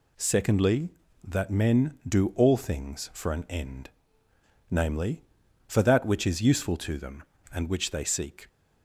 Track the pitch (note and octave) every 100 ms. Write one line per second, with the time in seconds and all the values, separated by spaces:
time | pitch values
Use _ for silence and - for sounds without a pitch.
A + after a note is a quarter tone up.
0 | _ _ - G2+ G2 G2+ F#2+ A#2+ F3 _
1 | _ _ - F#2+ - G#2 A2+ A#2+ C#3+ -
2 | G2 G2 G2 - B2+ C3 - C#2+ C#2 C#2+
3 | - - F2 D#2 E2+ F2 C2+ C2 C2 _
4 | _ _ _ _ _ _ _ E2+ D#2+ D2+
5 | F#2+ D#3+ _ _ _ _ _ A2+ G#2+ B2+
6 | A2 G2+ G2 E2+ A#2 C3+ - E2 - D2
7 | C2+ C#2 - _ _ F2 E2 F#2 - D#2
8 | - - C#2+ - - _ _ _